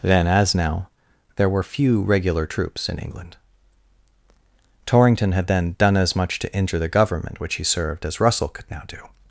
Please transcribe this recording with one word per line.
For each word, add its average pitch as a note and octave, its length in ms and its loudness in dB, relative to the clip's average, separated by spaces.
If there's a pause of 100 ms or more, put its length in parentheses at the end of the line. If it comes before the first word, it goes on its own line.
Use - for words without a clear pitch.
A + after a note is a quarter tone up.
Then, F#2 240 4
as F#2+ 300 2
now, F2 320 -2 (480)
there G2 140 2
were G2 140 0
few B2 380 0
regular F#2 440 0
troops - 440 -6
in - 80 -6
England. - 400 -14 (1500)
Torrington A#2+ 480 4
had F#2 140 0
then F2+ 300 0
done G2+ 180 4
as F#2 200 2
much F2+ 240 -2
to - 140 -8
injure F#2 260 -2
the E2 80 -2
government G2 520 0
which - 160 -6
he - 80 -10
served D#2 420 -4
as D#2 140 -6
Russell A2+ 300 2
could - 200 -18
now - 180 -12
do. - 100 -16 (340)